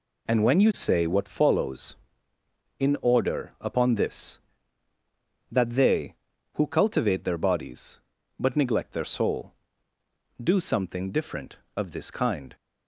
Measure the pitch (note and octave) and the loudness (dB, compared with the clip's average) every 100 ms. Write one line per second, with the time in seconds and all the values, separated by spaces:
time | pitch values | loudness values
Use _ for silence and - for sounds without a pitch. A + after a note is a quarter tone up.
0 | _ _ - A#2 A2 E3 G#3+ - - F2+ | _ _ -2 2 4 4 4 2 2 2
1 | E2+ F#2+ - - D3+ F#2+ C#2 C2 - - | 2 0 -2 0 2 2 -2 -6 -10 -12
2 | _ _ _ _ _ _ _ _ C3+ C#3+ | _ _ _ _ _ _ _ _ 0 2
3 | B2 B2 F2+ D2+ B1+ _ A2 - B2 G#2 | 2 2 2 -4 -8 _ -4 0 2 2
4 | F#2 - - - _ _ _ _ _ _ | 0 -2 -6 -10 _ _ _ _ _ _
5 | _ _ _ _ _ B2 A#2+ A#2+ B2+ F2 | _ _ _ _ _ 0 0 2 2 2
6 | C#2+ _ _ _ _ - D#3 D#3 G#3+ - | -2 _ _ _ _ -4 0 2 2 2
7 | A2 F#2 - E2+ F#2+ F2 C#2 B1 - - | 0 0 -2 -2 0 0 -4 -12 -12 -14
8 | _ _ _ - C3 D3 C3 G#2 - E2 | _ _ _ -4 -2 0 2 0 0 -4
9 | D2+ - A2 C#2 - _ _ _ _ _ | -4 0 0 -2 -8 _ _ _ _ _
10 | _ _ _ - A#2+ G3 - A2 F#2+ F2+ | _ _ _ -4 0 2 2 0 -2 -4
11 | F#2+ C3 - D2 C2 - _ - F#2+ F#2+ | -2 -4 -4 -10 -10 -18 _ -8 -6 -6
12 | - - B2 E2 C2 - _ _ | -8 -4 -2 -2 -8 -18 _ _